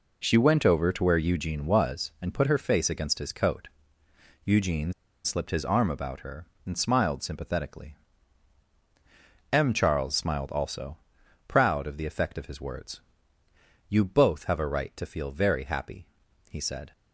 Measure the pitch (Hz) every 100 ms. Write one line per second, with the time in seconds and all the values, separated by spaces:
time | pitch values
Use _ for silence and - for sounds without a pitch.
0 | _ _ - 117 131 156 107 82 85 90
1 | 90 85 80 87 80 76 73 104 65 67
2 | - _ 180 - 135 147 - 98 - 78
3 | 76 - 73 - 92 - - _ _ _
4 | _ _ - _ - 104 95 78 80 -
5 | _ _ - 87 82 85 - 110 101 71
6 | 69 65 71 71 - _ - 87 - 127
7 | 92 69 - 80 - 87 69 - 71 73
8 | _ _ _ _ _ _ _ _ _ _
9 | _ _ - _ _ 143 143 - 85 73
10 | 67 - 85 73 69 73 73 - 67 76
11 | _ _ _ _ - 135 120 73 71 73
12 | 78 - 82 - 76 65 67 64 - -
13 | _ _ _ _ _ _ _ _ _ 104
14 | 95 - 123 78 - 80 76 71 67 -
15 | - 82 71 71 101 71 67 71 - -
16 | - _ _ _ _ 78 - 65 71 _
17 | _